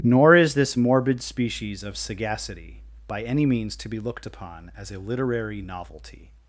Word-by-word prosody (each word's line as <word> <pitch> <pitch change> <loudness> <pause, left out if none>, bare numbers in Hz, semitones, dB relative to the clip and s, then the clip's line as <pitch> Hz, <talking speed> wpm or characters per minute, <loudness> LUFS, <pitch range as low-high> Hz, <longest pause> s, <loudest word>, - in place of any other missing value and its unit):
Nor 130 +8 +8
is 165 -4 +5
this 140 -1 +1
morbid 125 +1 +2
species 110 -6 -5
of 100 -1 -11
sagacity 105 - -7 0.3
by 105 - -7
any 135 +6 0
means 115 -6 -1
to 110 - -12
be 110 0 -7
looked 120 +2 -9
upon 85 -5 -16
as 100 -1 -14
a 100 - -13
literary 115 0 -5
novelty. 90 -2 -15
110 Hz, 165 wpm, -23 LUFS, 100-125 Hz, 0.3 s, Nor